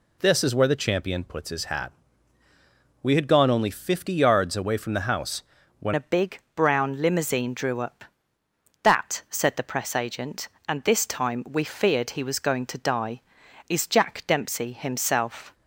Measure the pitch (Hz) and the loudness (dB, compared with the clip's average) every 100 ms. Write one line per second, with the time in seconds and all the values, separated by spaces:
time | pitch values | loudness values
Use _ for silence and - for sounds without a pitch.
0 | _ _ 185 175 143 120 131 147 - 95 | _ _ 2 2 2 4 2 2 0 0
1 | 95 90 87 78 - 82 - 73 64 _ | -2 -4 -4 -10 -8 -8 -6 -6 -6 _
2 | _ _ _ _ _ _ _ _ _ _ | _ _ _ _ _ _ _ _ _ _
3 | 127 143 143 151 135 117 107 - - 180 | 2 2 6 6 6 4 0 -4 -4 -4
4 | - 175 131 107 90 101 98 110 - 104 | -2 2 6 6 2 -2 -2 -2 -2 -4
5 | 104 98 67 - _ _ _ _ 104 147 | -2 -4 -4 -10 _ _ _ _ -4 -4
6 | - 180 190 - _ - 156 139 139 135 | 0 0 0 -6 _ 0 2 2 0 0
7 | 160 180 147 131 123 123 135 123 120 _ | 0 0 0 -2 -2 -4 -4 -2 -6 _
8 | - _ _ _ _ _ _ _ 220 160 | -20 _ _ _ _ _ _ _ 4 4
9 | - - _ - 147 - - 135 - 127 | 0 -10 _ -2 0 -2 -6 -6 -4 -4
10 | 120 - 131 - - _ - 147 160 226 | -4 -8 -10 -10 -16 _ -6 -2 2 0
11 | - - 123 120 - 147 151 - 202 135 | 0 -2 -2 -2 -4 -4 -4 0 2 2
12 | 120 - 131 131 147 127 127 131 143 120 | -2 -6 -6 -2 -2 -2 -4 -4 -2 -2
13 | 110 123 _ _ - - _ - - 175 | -4 -8 _ _ -20 -20 _ -4 2 2
14 | - - - 156 - - 120 123 139 127 | 2 -4 -2 -2 0 -6 -6 -6 -6 -4
15 | - 127 117 - - _ | 0 0 0 -6 -20 _